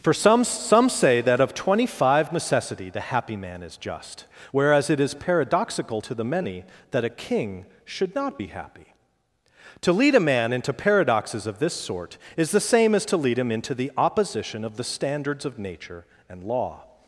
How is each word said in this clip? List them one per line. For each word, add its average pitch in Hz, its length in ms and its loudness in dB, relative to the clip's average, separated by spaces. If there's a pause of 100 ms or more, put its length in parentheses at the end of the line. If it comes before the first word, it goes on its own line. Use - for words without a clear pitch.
For 156 120 2
some 226 300 4
some 240 460 4
say 123 320 4
that 123 200 4
of 131 120 2
twenty 220 480 0
five 147 320 2
necessity 117 560 -2
the 101 220 -8
happy 117 240 -2
man 90 260 -10
is 85 160 -14
just, - 480 -12 (260)
whereas 143 380 4
it 147 100 2
is 139 140 0
paradoxical 170 840 0
to - 140 -10
the 113 100 -4
many 113 400 -4 (260)
that 120 140 0
a 117 60 -2
king 107 560 -6 (180)
should - 300 -4
not 277 240 -4
be 95 120 -8
happy. - 460 -16 (880)
To 180 100 2
lead 269 240 4
a 233 40 8
man 123 320 2
into 123 220 -2
paradoxes 127 720 0
of 104 140 -8
this 165 140 -2
sort 87 440 -10 (180)
is 160 160 0
the 202 80 4
same 226 340 4
as 196 120 0
to - 120 0
lead 123 200 2
him 123 140 0
into 113 220 -4
the 127 220 -4
opposition 131 680 -2
of 110 140 -8
the 120 60 -6
standards 143 640 -4
of 120 140 -8
nature 87 460 -12 (220)
and 90 140 -16
law 101 440 -6 (220)